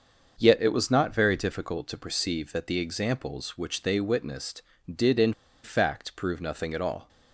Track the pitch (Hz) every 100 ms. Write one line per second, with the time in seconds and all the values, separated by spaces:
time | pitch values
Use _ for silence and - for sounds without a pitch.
0 | _ _ _ - 113 110 110 - - 127
1 | 131 107 104 92 95 - - 82 - -
2 | 101 - - 82 78 85 - 90 85 82
3 | 107 131 69 67 - - 82 - 92 101
4 | 101 117 - 67 - - _ _ - 85
5 | 120 117 113 110 _ _ - - 87 73
6 | - - 92 85 80 76 82 82 90 -
7 | - _ _